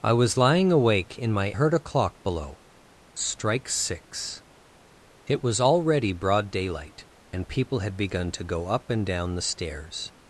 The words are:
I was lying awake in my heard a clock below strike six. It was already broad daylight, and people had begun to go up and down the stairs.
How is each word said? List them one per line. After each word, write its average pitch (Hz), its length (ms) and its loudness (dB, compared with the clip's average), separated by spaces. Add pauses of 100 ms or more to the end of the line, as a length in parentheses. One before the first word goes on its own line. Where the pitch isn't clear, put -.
I 110 100 2
was 117 220 4
lying 165 360 4
awake 117 480 4
in 117 120 -2
my 101 200 0
heard 147 240 2
a 165 40 2
clock - 440 -2
below 78 380 -6 (540)
strike - 540 -4
six. - 720 -6 (840)
It 139 160 -2
was 117 180 0
already 143 520 4
broad 98 360 2
daylight, 92 560 -6 (260)
and 92 160 -6
people 131 320 -2
had 95 160 -4
begun 92 360 -2
to - 120 -8
go 85 240 -4
up 110 220 -2
and 110 160 0
down 90 300 -2
the 87 60 -4
stairs. 78 720 -8 (160)